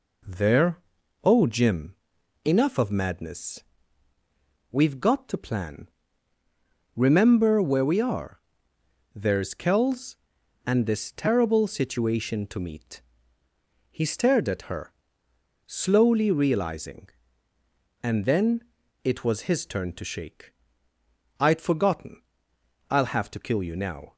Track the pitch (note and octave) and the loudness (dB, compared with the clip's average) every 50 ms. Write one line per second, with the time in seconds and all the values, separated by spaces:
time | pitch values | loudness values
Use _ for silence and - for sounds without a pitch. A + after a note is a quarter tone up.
0 | _ _ _ _ _ G2+ F#2 F2+ G2+ G#2 A#2 C3+ E3 F3 E3 _ _ _ _ _ | _ _ _ _ _ -14 -4 0 2 4 4 4 4 2 -2 _ _ _ _ _
1 | _ _ _ _ - F#3 A#3 B3 F#3 A#2+ G#2 A#2 A#2+ A2+ F#2+ D#2+ D2 E2+ - _ | _ _ _ _ 2 4 4 6 4 2 2 2 2 2 2 0 -6 -12 -16 _
2 | _ _ _ _ _ _ _ _ _ D3+ E3 E3 D3 C#4+ - - A#2 G2 G2+ G2 | _ _ _ _ _ _ _ _ _ 2 2 2 2 2 0 -2 -2 0 0 -2
3 | F#2+ F#2 F2 - E2+ D#2+ D#2 - - - - - _ _ _ _ _ _ _ _ | -2 -2 -4 -6 -8 -12 -12 -12 -14 -14 -14 -16 _ _ _ _ _ _ _ _
4 | _ _ _ _ _ _ _ _ _ _ _ _ _ _ A2 C3+ D3+ D3+ C3+ B2+ | _ _ _ _ _ _ _ _ _ _ _ _ _ _ 0 0 0 0 0 0
5 | - G#3 C4+ - _ - - F3+ - - A2+ G2+ F2+ D#2 C#2+ - F#2+ _ _ _ | 0 0 0 0 _ -8 -8 -8 -6 -6 -6 -6 -6 -8 -12 -16 -18 _ _ _
6 | _ _ _ _ _ _ _ _ _ _ _ _ _ _ _ _ _ _ _ A#2 | _ _ _ _ _ _ _ _ _ _ _ _ _ _ _ _ _ _ _ 0
7 | B2 C3+ D3 F3 A3 A#3+ A#3+ A3+ A3 A3 G#3+ G#3+ F#3+ C#3 C3+ C3 C3 C#3+ E3+ G3+ | 4 4 6 6 6 6 6 6 4 4 2 2 2 2 0 0 2 0 0 0
8 | A#3+ B3+ F3 E2+ C#2 - - _ _ _ _ _ _ _ _ _ _ _ _ _ | -2 -2 -4 -6 -6 -10 -16 _ _ _ _ _ _ _ _ _ _ _ _ _
9 | _ _ _ G#2+ G2 G#2+ G2+ G2 F#2+ - - - - F3 F#3 G#3+ B3 C4+ C4 B3+ | _ _ _ -4 0 0 0 0 0 -4 -8 -4 -2 0 2 2 2 0 -2 -6
10 | - - - _ _ _ _ _ _ _ _ _ _ A#2+ B2+ B2+ A2+ G#2 G#2+ - | -10 -18 -20 _ _ _ _ _ _ _ _ _ _ 0 0 0 2 0 -2 -4
11 | - - _ - - G#3+ A#3 B3 A#3+ G#3 A3+ A3 A3 G3 - - C3+ - - B2 | -4 -12 _ -4 -2 0 2 2 2 2 2 0 0 -2 -2 -4 -4 -4 -2 -2
12 | A#2 A2+ A2+ A2+ - - A#2 G#2 G2+ - - G2+ F2+ E2+ D#2 D2+ _ _ - - | 0 0 0 -2 -2 -4 -4 -4 -6 -6 -6 -6 -6 -6 -8 -12 _ _ -20 -20
13 | _ _ _ _ _ _ _ _ _ _ _ _ _ _ _ _ _ _ _ - | _ _ _ _ _ _ _ _ _ _ _ _ _ _ _ _ _ _ _ -6
14 | D#3+ - - - - B3 C#4 A#3+ C#3 G#2+ F#2 - - - F#2 D#2 - - _ _ | -4 -4 -2 0 2 2 4 2 2 -2 -4 -4 -6 -8 -8 -8 -8 -12 _ _
15 | _ _ _ _ _ _ _ _ _ _ _ _ _ _ - - - F#3 G3 G#3+ | _ _ _ _ _ _ _ _ _ _ _ _ _ _ -10 -6 0 2 4 6
16 | A3+ A#3+ A#3 G#3+ G#3+ G#3 F3+ C#3+ C#3+ C#3 B2 G2+ F2+ E2 D#2+ D#2+ - D2+ - - | 6 4 4 2 2 0 2 2 2 2 0 0 -2 -4 -6 -10 -12 -14 -14 -16
17 | - _ _ _ _ _ _ _ _ _ _ _ _ _ _ _ _ _ _ _ | -20 _ _ _ _ _ _ _ _ _ _ _ _ _ _ _ _ _ _ _
18 | - A#2 A2+ G#2+ G2 A#2+ C#3+ F3+ G#3+ A3+ A#3 A3+ _ _ _ _ _ _ _ _ | -4 -2 -2 0 2 2 2 2 2 0 0 -2 _ _ _ _ _ _ _ _
19 | _ C3 A#2+ - - A#2 A2 - - - F3 - - _ - G2+ F#2 F2+ E2+ - | _ -4 -4 0 -2 -2 -2 -2 -2 -2 -2 -4 -4 _ -6 -6 -6 -6 -8 -8
20 | - - - - E2 D2 _ _ - - _ _ _ _ _ _ _ _ _ _ | -10 -10 -8 -10 -10 -12 _ _ -20 -20 _ _ _ _ _ _ _ _ _ _
21 | _ _ _ _ _ _ _ _ C#3 D3+ D#3+ D#3 - - E3+ D#3 G3 G3+ F3 - | _ _ _ _ _ _ _ _ 2 2 2 2 0 -2 0 2 2 0 0 -2
22 | - - - - _ _ _ _ _ _ _ _ _ _ _ _ _ _ C3+ C#3+ | -8 -20 -20 -20 _ _ _ _ _ _ _ _ _ _ _ _ _ _ 0 0
23 | C3+ A2+ - A#2 G2+ - - G2+ - - A#2+ G#2 F#2 E2+ E2 F2+ G2 F#2+ D#2+ C#2+ | 0 0 -2 -4 -4 -4 -10 -14 -4 -2 -2 -2 -2 -4 -4 -4 -6 -6 -6 -10
24 | D2+ - _ | -14 -18 _